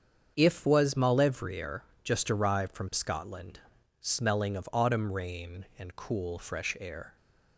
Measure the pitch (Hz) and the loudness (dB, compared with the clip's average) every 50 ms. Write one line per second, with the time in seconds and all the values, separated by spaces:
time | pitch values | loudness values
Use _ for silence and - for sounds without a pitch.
0 | _ _ _ _ _ _ _ - 151 170 - - - 143 147 147 147 139 135 131 | _ _ _ _ _ _ _ 6 6 6 6 4 2 4 6 6 6 4 2 2
1 | 127 127 123 131 143 143 131 - 98 90 92 87 80 73 73 - - _ _ _ | 4 4 6 6 4 4 2 -2 -8 -8 -6 -6 -6 -8 -8 -10 -12 _ _ _
2 | _ - 120 - - - 113 101 104 101 101 98 95 95 - - 101 95 - - | _ -2 0 0 2 0 0 2 2 2 2 0 -2 -4 -6 -8 -6 -4 -2 -4
3 | - - 87 78 85 98 95 92 90 92 - - - - _ _ _ _ _ _ | -2 -2 -4 -6 -6 -10 -12 -12 -12 -14 -16 -20 -20 -20 _ _ _ _ _ _
4 | - - - - 120 110 104 104 104 101 101 95 90 - - 117 117 123 123 110 | -4 -2 -2 2 2 2 4 4 2 0 -2 -4 -6 -4 0 2 2 4 2 2
5 | 107 104 95 95 90 87 90 85 85 87 87 95 95 - - - 95 90 - - | 0 -2 -2 -4 -4 -4 -8 -8 -10 -10 -12 -14 -14 -16 -16 -14 -14 -14 -12 -14
6 | - - 120 101 90 87 85 85 - - - 80 - - - - 101 90 80 80 | -4 -4 -2 -2 -2 -4 -6 -6 -8 -8 -8 -6 -4 -6 -6 -6 -8 -10 -10 -10
7 | - - _ _ _ _ _ _ _ _ _ | -12 -14 _ _ _ _ _ _ _ _ _